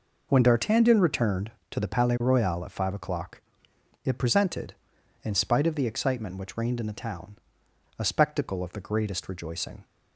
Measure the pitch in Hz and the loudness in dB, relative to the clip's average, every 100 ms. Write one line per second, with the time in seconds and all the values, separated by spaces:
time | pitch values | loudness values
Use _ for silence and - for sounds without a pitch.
0 | _ _ _ 135 120 120 - 226 233 220 | _ _ _ 6 6 4 4 4 6 6
1 | 170 - 110 92 110 _ _ - 101 - | 4 2 0 0 -4 _ _ -4 -2 0
2 | 123 120 120 131 98 87 80 - 95 95 | 2 2 2 2 2 -2 -6 -4 -4 -2
3 | - 87 85 - _ _ _ _ _ _ | -4 -6 -6 -14 _ _ _ _ _ _
4 | - 123 123 202 196 - - - _ _ | -4 -2 2 2 0 -4 -10 -14 _ _
5 | _ _ 113 98 - 120 160 151 123 110 | _ _ -4 -4 2 2 2 0 -2 -2
6 | 135 127 104 95 95 - 117 120 107 104 | -2 -2 -6 -8 -8 -4 -2 -2 -4 -6
7 | 117 92 92 104 _ _ _ _ _ - | -8 -8 -12 -18 _ _ _ _ _ -6
8 | 107 - 151 - - 92 90 107 - 107 | -4 2 2 2 -4 -4 -4 -8 -2 -2
9 | 104 95 - 92 82 82 - - - _ | -2 -6 -8 -8 -8 -8 -10 -12 -20 _
10 | _ | _